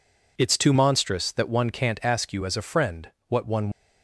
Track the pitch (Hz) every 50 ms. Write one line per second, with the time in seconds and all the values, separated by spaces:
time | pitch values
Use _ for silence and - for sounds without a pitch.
0 | _ _ _ _ _ _ _ - 135 - - - - 147 139 131 135 139 139 -
1 | - - 95 87 - - - - 110 98 113 120 120 117 - - 131 120 110 -
2 | - 120 123 113 - - - 98 95 92 - 110 101 - - 170 143 101 85 82
3 | 80 - _ _ _ _ 120 120 - - 110 110 104 104 104 _ _ _ _ _